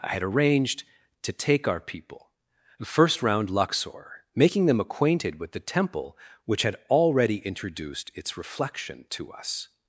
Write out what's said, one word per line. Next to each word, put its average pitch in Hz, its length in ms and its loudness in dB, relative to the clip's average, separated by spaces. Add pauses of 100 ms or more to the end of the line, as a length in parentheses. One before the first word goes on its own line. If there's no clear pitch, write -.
I - 80 -8
had 92 140 -4
arranged 135 600 2 (400)
to - 80 -6
take - 360 0
our 90 120 0
people - 520 -16 (540)
first - 360 4
round 107 280 2
Luxor, - 760 -2 (120)
making 170 300 6
them 127 140 6
acquainted 120 600 0
with 82 120 -8
the - 80 -8
temple 78 580 -2 (280)
which 110 180 0
had 110 160 0 (120)
already 131 500 4
introduced 85 760 -8
its - 240 -6
reflection 76 720 -8
to - 220 -10
us. - 380 -10 (180)